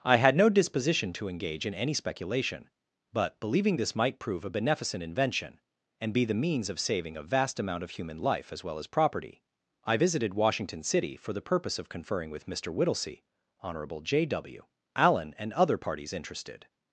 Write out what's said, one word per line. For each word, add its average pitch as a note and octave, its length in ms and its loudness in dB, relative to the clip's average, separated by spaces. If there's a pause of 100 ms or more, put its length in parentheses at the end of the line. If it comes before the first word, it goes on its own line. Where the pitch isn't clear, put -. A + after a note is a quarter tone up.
I B2+ 120 8
had C3 200 6
no G3+ 140 8
disposition D3+ 640 2
to G#2 140 -6
engage E2+ 400 -4
in G2+ 80 -4
any B2 180 -2
speculation; F#2+ 760 -4 (420)
but, G2+ 260 0
believing F#3 380 2
this G#2+ 160 0
might B2 240 2
prove F2+ 260 -4
a G2 60 -6
beneficent A2 540 0
invention, F2+ 560 -2 (400)
and A2 120 -4
be A#2+ 140 4
the G#2+ 160 0
means C3+ 300 -2
of E2+ 80 -6
saving E2 360 -2
a D2+ 80 -8
vast C3 360 0
amount F2+ 240 -2
of F2 80 -8
human E2 260 -8
life F2+ 340 -2
as D#2 120 -10
well D#2+ 160 -6
as D2+ 80 -10
property, - 560 -2 (400)
I A2+ 140 2
visited A#2 400 2
Washington G#2 500 2
City E2 320 0
for - 160 -8
the F#2+ 100 -4
purpose - 380 -2
of F2 80 -12
conferring E2+ 420 -4
with D2+ 160 -8
Mister F2 240 -6
Whittlesey, A#2 540 -2 (360)
Honorable D#2+ 400 -6
J C#3+ 240 2
W C#2+ 420 -6 (280)
Allen G#2 420 4
and G#2+ 160 -6
other D3+ 240 4
parties D2 360 -6
interested. - 560 -10 (240)